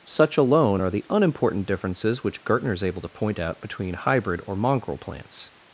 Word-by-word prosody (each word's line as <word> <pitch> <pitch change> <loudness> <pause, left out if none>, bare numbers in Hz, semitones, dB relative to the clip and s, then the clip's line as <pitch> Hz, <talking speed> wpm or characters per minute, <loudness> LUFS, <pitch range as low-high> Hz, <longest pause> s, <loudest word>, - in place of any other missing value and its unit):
Such 155 0 +2
alone 140 -8 +5
are 95 -1 0
the 105 +2 -4
unimportant 160 - +2
differences 95 +4 -2
which - - -4
Gärtner - - +1
is 90 - -5
able 90 -1 -3
to 85 - -10
point 105 -1 -4
out 80 -1 -5
between 95 -3 -7
hybrid 90 -3 0
or 100 - -5
mongrel 125 +1 0
plants. - - -11
100 Hz, 190 wpm, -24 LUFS, 90-130 Hz, -, alone